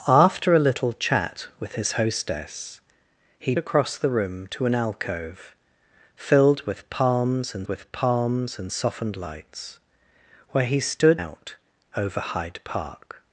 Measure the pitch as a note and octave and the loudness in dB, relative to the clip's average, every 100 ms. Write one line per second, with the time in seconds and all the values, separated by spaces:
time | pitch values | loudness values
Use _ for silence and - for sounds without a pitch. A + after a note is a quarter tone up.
0 | - C3+ F3+ - - E3 C#3+ B2+ B2 A2+ | 8 8 8 4 2 4 4 2 -4 -2
1 | - A#2+ F2 - - _ G#2+ - G#2 - | 0 0 0 -8 -16 _ -8 -4 -4 0
2 | A2+ - - D#2 D2+ - - - _ _ | -2 -2 -6 -8 -8 -14 -16 -18 _ _
3 | _ _ _ _ - B2+ - D3+ B2 - | _ _ _ _ -4 -4 0 0 0 -2
4 | C#3+ A#2+ F#2+ F#2 F#2+ - B2 A#2+ A2+ G2+ | 0 0 -2 -6 -10 -4 0 0 -2 -4
5 | - E2+ E2 F2+ - _ _ _ _ _ | -6 -6 -8 -12 -20 _ _ _ _ _
6 | _ _ - C#3+ C#3 C#3+ - F#2+ - - | _ _ 4 6 6 4 -4 -8 -10 0
7 | C3 B2 B2 B2+ B2 G2 F#2+ F#2+ - - | 0 2 0 -2 -4 -8 -8 -8 -10 -2
8 | B2+ B2 A#2+ B2 B2 - F#2 - A#2 - | 0 2 0 -2 -4 -8 -8 -4 -4 -2
9 | A2+ G2 F2 D#2 - - - - _ _ | -6 -6 -10 -12 -16 -18 -18 -20 _ _
10 | _ _ _ - _ C3+ B2 C#3 - - | _ _ _ -20 _ -2 0 0 -2 4
11 | D#3 E3 E2 D2+ - - _ _ _ - | 4 4 -2 -10 -18 -20 _ _ _ -4
12 | G2+ - - F2 E2+ - - G2+ D2+ - | -2 -4 -4 -4 -6 -10 -8 -6 -6 -12
13 | - - _ | -18 -20 _